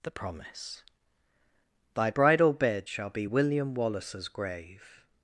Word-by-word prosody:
the -, -, -8 dB
promise -, -, -11 dB, 1.1 s
Thy 110 Hz, 0 st, +1 dB
bridal 150 Hz, +5 st, +6 dB
bed 115 Hz, -9 st, -1 dB
shall 105 Hz, -2 st, -6 dB
be 105 Hz, 0 st, -5 dB
William 140 Hz, +4 st, 0 dB
Wallace's 105 Hz, -5 st, -4 dB
grave!" 90 Hz, -2 st, -11 dB
110 Hz, 115 wpm, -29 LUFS, 100-140 Hz, 1.1 s, bridal